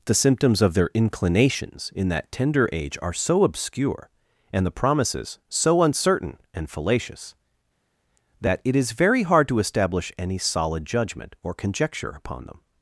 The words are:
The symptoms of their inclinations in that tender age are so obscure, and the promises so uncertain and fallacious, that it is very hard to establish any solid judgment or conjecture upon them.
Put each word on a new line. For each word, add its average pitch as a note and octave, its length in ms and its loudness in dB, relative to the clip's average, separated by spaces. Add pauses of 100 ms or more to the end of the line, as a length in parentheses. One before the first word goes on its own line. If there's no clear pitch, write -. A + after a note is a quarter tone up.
The A2 100 2
symptoms B2+ 480 4
of F#2 100 4
their F2 220 2
inclinations A2 960 0
in F#2+ 160 -2
that D#2+ 220 -4
tender C#3 400 2
age D2 320 -6
are E2+ 100 -4
so F3+ 300 0
obscure, B2 640 -4 (420)
and F#2+ 140 0
the F2+ 60 -2
promises B2+ 680 -2 (100)
so E3+ 360 2
uncertain E3 560 0 (160)
and D#2+ 120 -4
fallacious, - 680 -4 (1040)
that F#2 240 0
it B2+ 100 0
is B2+ 180 0
very G#3+ 300 2
hard D#3+ 260 4
to A#2+ 100 2
establish F#2 580 0
any F#2 220 -4
solid D#2+ 460 -2
judgment - 580 -4
or F2 100 -4
conjecture - 560 -4
upon - 380 -12
them. - 160 -20 (200)